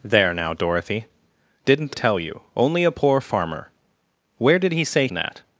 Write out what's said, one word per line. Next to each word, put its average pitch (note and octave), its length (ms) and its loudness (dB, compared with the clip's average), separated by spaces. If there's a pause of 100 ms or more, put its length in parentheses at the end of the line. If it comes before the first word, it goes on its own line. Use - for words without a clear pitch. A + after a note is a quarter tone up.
"There, G2+ 300 4
now, E2+ 200 -4
Dorothy. F2 520 -2 (600)
Didn't C#3 300 0
tell G#2+ 280 0
you. D#2+ 220 -10 (140)
Only D#3+ 300 0
a E3 60 4
poor C3+ 300 2
farmer. E2 500 -6 (680)
Where D3 220 4
did F3+ 140 -2
he D#3+ 120 -2
say C#3 260 0
Nat?" - 300 -8 (180)